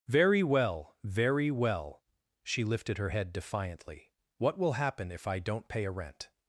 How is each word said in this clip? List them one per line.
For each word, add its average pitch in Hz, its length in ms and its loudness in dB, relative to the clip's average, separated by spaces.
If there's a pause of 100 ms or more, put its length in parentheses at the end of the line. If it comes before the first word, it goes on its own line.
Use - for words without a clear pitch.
Very 185 360 6
well! 120 600 0
Very 127 480 2
well!..." 107 520 -2 (400)
She - 200 -2
lifted 110 340 0
her 101 120 0
head 92 240 -2
defiantly. 90 800 -6 (260)
"What 156 200 2
will 175 160 2
happen 117 380 -2
if 87 160 -8
I 95 120 -2
don't 107 280 -4
pay 110 160 -4
a 98 60 -2
rent?" 90 400 -10 (180)